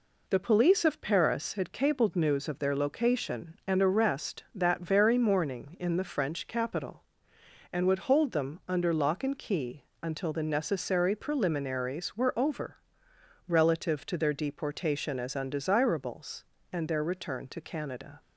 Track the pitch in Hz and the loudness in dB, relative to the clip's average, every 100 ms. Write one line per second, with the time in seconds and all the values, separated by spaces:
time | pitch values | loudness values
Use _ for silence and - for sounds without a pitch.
0 | _ _ _ - 185 214 285 392 320 - | _ _ _ 0 4 6 6 6 4 0
1 | - 202 143 135 - - 180 - 285 294 | 0 4 4 2 -4 -6 -6 0 0 2
2 | 214 185 156 143 - 139 143 143 143 - | 2 2 2 2 -2 -2 -2 0 -2 0
3 | 233 247 - 123 160 - - 190 196 202 | 0 0 -2 -6 -8 -10 -2 2 4 4
4 | 220 156 - - _ 196 175 - 175 196 | 2 0 -6 -12 _ 0 0 0 2 4
5 | 220 247 226 196 151 123 120 160 175 170 | 4 4 4 2 0 -4 -10 -6 -2 -2
6 | 185 - 135 170 - 233 233 160 127 - | -2 -2 -2 -4 -6 -4 -2 -4 -6 -12
7 | _ _ _ _ - - - 180 180 190 | _ _ _ _ -20 -20 -6 0 2 2
8 | - 285 294 160 135 156 - 185 175 160 | 4 4 4 0 -2 -8 -4 0 2 2
9 | 147 185 269 277 - 180 123 147 _ _ | 2 0 -4 -4 -2 -2 -2 -8 _ _
10 | 165 156 170 156 156 151 - 196 - 185 | -6 -4 -4 -2 0 -2 -2 -4 0 0
11 | 180 214 - 294 185 147 139 131 127 147 | 2 0 -2 0 2 0 -2 -2 -2 -4
12 | - 208 247 - 294 - - - _ _ | -8 -2 -2 0 -2 -2 -8 -10 _ _
13 | _ _ - _ - 165 160 165 - 151 | _ _ -20 _ 0 4 4 2 -2 -4
14 | - 160 151 147 147 - 151 143 165 143 | -4 -2 0 0 -4 -4 -6 -2 -2 -2
15 | - 131 127 139 135 143 160 208 262 160 | -2 -4 -2 -4 -4 -4 0 2 2 0
16 | 127 - - - _ _ _ 175 160 156 | -4 -10 -14 -16 _ _ _ -4 -2 0
17 | 156 185 - 131 127 - - 160 151 127 | -2 -4 -6 -6 -6 -12 -8 -6 -6 -8
18 | - 147 _ | -10 -16 _